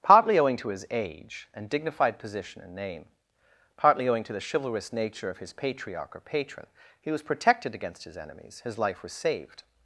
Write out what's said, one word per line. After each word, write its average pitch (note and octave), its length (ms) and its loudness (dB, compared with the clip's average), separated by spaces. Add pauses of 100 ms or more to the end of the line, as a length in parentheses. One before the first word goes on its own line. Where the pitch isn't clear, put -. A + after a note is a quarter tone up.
Partly A3 360 10
owing C3+ 180 4
to A#2 120 -6
his F#2+ 200 -6
age F2+ 640 -6
and G#2 160 -12
dignified D3 480 0
position G2+ 460 -10
and F2+ 100 -16
name, F#2 320 -8 (720)
partly C3 320 6
owing A2+ 140 2
to A2 100 -8
the G2+ 120 -6
chivalrous B2+ 460 -4
nature A2 380 -4
of F2+ 80 -8
his F2+ 160 -14
patriarch G2+ 640 -8
or - 60 -14
patron, - 440 -6 (340)
he - 120 -6
was D#3 100 -2
protected - 540 2
against F#2 300 -10
his E2 120 -14
enemies, D2+ 440 -16
his A2+ 180 -8
life G2+ 240 -2
was F2 100 -12
saved. - 500 -4 (220)